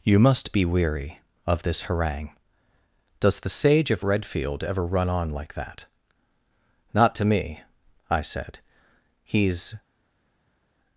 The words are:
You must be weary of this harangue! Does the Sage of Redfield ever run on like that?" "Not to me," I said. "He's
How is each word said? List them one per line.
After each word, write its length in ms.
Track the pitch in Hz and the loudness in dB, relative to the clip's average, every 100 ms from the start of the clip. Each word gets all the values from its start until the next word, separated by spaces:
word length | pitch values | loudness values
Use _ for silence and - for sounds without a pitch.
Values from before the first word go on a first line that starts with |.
You 140 | - 101 | 4 6
must 340 | 127 131 - | 6 4 0
be 140 | 104 | 0
weary 560 | 87 90 82 76 73 - _ _ | 2 2 0 -2 -8 -14 _ _
of 160 | - 87 | -2 -2
this 220 | 87 82 | -2 -4
harangue! 480 | - 85 82 73 76 _ _ _ _ _ _ _ _ _ | -4 -4 -2 -6 -12 _ _ _ _ _ _ _ _ _
Does 200 | 101 - | 2 2
the 120 | 98 | -2
Sage 400 | - 147 151 156 | 2 4 4 2
of 160 | 104 | -2
Redfield 600 | 98 104 104 82 69 73 | 0 -2 -2 -4 -4 -4
ever 220 | 87 95 | -4 -4
run 240 | 87 92 90 | -2 0 0
on 220 | 90 82 | -2 -2
like 240 | 73 73 | -6 -10
that?" 320 | - - - - _ _ _ _ _ _ _ _ _ _ | -12 -12 -14 -20 _ _ _ _ _ _ _ _ _ _
"Not 240 | 104 113 - | 2 2 2
to 100 | 104 | 0
me," 360 | 104 76 76 - _ _ _ _ | 0 -2 -12 -20 _ _ _ _
I 100 | 82 | -2
said. 400 | 78 - - - _ _ _ _ _ _ | -2 -6 -8 -16 _ _ _ _ _ _
"He's 520 | _ 107 98 87 - 107 _ _ _ _ _ _ _ _ _ _ _ | _ 0 0 0 -6 -10 _ _ _ _ _ _ _ _ _ _ _